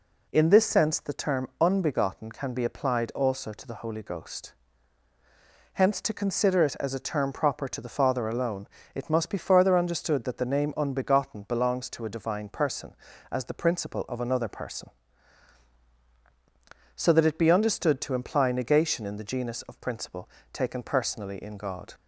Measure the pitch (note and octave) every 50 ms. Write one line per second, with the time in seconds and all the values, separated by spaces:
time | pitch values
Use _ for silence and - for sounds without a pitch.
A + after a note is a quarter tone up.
0 | _ _ _ _ _ _ - D#3 D#3 E3 F#3 A3+ A3 - - G3+ D#3 D#3 D#3 -
1 | _ - C3+ - - D#3 C#3 C3 C3 - _ _ D#3+ F3+ G3 G3 F3 D#3 B2+ B2
2 | G#2+ F#2+ F2+ _ G#2+ A2 - - - C3 A#2+ B2+ A#2+ A#2 _ - - C3+ B2 A#2
3 | A#2+ A2+ - - C#3 C3 B2+ - - A2 G#2 - - B2+ A2+ - - A2+ G#2+ A2
4 | G#2 - F2 E2 - - - - - - _ _ _ _ _ _ _ _ _ _
5 | _ _ _ _ _ _ _ _ _ _ _ _ _ _ _ - F#3+ G3 G#3+ -
6 | - - G#3 - G3+ G3 - - - G3 F#3 F3+ D#3+ C#3+ - - - C3+ C3+ C3
7 | _ - - D3+ C#3 C#3 C3 - - D3 C3 - C#3 B2+ - - A2 A#2 - -
8 | C#3 C3 B2+ B2+ A2+ A2 A2+ B2 B2+ A#2 G#2 G2 G2+ - - - - - _ C#3
9 | - - D3+ E3 D#3+ - - F#3+ - - F#3+ F3+ F#3 F#3+ F#3 F3+ F3 E3+ E3+ -
10 | - - D3+ C3+ A#2 B2+ A#2 - B2+ B2 C3+ C#3+ D3 D3 - - D3 C#3 C3 C3+
11 | B2 - C#3 C#3 C3+ _ - G#2 G2 _ A#2+ A#2 B2 B2 B2 B2+ B2 - - -
12 | A#2 A2 G#2 A2 - A2+ G#2 G#2+ G#2 G2+ - - D3+ C#3 - - - B1+ - _
13 | - - - - - - - C3 - - - - - E3 F3+ - - - - G#2
14 | - - A#2+ A2+ B2 A#2+ C3 B2 A#2 G#2 - - E2+ - - - - - _ _
15 | _ _ _ _ _ _ _ _ _ _ _ _ _ _ _ _ _ _ _ _
16 | _ _ _ _ _ _ _ _ _ _ _ _ _ _ - _ _ _ _ -
17 | - F3 D#3 D#3+ D3+ D#3 - - E3+ D#3+ E3+ G3 G#3+ A3 - - - E3+ C#3+ C3+
18 | - - C3 B2 B2 - - D3+ C3+ B2+ B2 B2+ B2 - D3 D3+ E3 - - -
19 | A2 G2+ G#2 G#2 G#2+ G#2 B2+ B2+ B2 A#2 A2+ - - - - _ - C3 A#2 A2
20 | - - - F#2 F2+ _ - - _ _ - - C3+ A#2 - B2 B2 - - C3
21 | A#2 - - A2+ G#2 G2 G2+ - - G#2+ G#2+ G2+ - G2 F#2 F2+ F2 - - _
22 | _